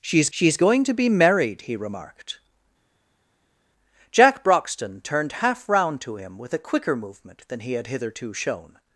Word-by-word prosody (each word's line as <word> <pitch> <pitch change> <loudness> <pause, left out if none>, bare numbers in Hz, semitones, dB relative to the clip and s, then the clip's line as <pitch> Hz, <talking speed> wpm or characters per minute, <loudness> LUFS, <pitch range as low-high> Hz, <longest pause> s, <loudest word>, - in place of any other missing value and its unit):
"She's 155 -3 +2
she's 160 -1 +2
going 230 +11 +4
to 270 -1 -1
be 245 0 +1
married," 175 - +3
he 120 - -7
remarked. 105 -2 -12 1.7
Jack 265 +3 +6
Broxton 155 - 0
turned 150 -1 -3
half 245 0 -2
round 175 -9 +1
to 110 -3 -10
him 95 0 -16
with 125 +5 -11
a - - -2
quicker 305 - -3
movement 100 -3 -15
than 125 -2 -10
he 125 +3 -9
had 120 -1 -6
hitherto 120 -3 -8
shown. - - -7
150 Hz, 160 wpm, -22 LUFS, -, 1.7 s, Jack